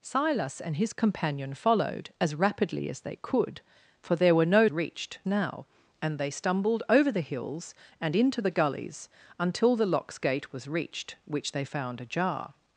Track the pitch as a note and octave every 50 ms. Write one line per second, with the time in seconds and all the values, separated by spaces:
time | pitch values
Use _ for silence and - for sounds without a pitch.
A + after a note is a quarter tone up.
0 | _ - - C4 D4 D#4+ D4+ G#3+ C#3+ C#3 - - - E3+ D3+ C#3 A3 A3 - -
1 | A#3 G#3+ F#3 - - D3+ C#3+ C#3 C3+ C3+ C#3 - - A3+ A#3 G3+ D3 - - -
2 | - - _ _ F#3 D3+ D3+ D3 F#3 G#3 - - F3+ E3 - C#3+ C#3+ - - -
3 | _ - - _ - - - B3 F#3 - - - _ _ _ _ _ _ _ _
4 | _ - F3 D#3+ F3+ F3 E3 E3 E3 E3 F#3+ G#3+ A3+ G#3+ C#3+ E3 E3 - _ -
5 | - - - - _ F#3+ G3 G#3 F#3+ C3+ - - C3+ _ _ _ _ _ _ _
6 | - D#3 D3+ C#3+ C#3+ C#3+ - - - F#3+ F3+ F#3+ G3 G#3+ A#3 A3 - - A3 C#4
7 | D4 C#4+ G#3+ F#3 D3 - D3 B2+ A#2 G#2+ C#3 E3 - - - - - - - _
8 | - D#3+ D3+ G3+ B3 C4+ B3+ - G3 F#3+ D#3+ F3+ D#3 C#3+ C3 - - - - -
9 | - _ _ - - - - - F3 F3+ F3+ - A#3 A#3+ B3 A3 A3+ F#3+ E3 C#3
10 | - - - - - D3 C3 C#3+ - - - C3 A#2 C#3+ D#3 E3+ - - - -
11 | - - - _ _ - D3+ D3 - - - C#3+ C#3 - - D3 C3 B2 A#2+ A#2+
12 | B2+ A#2 - E3 F3+ F#3 D#3 B2+ - - - _ _ _ _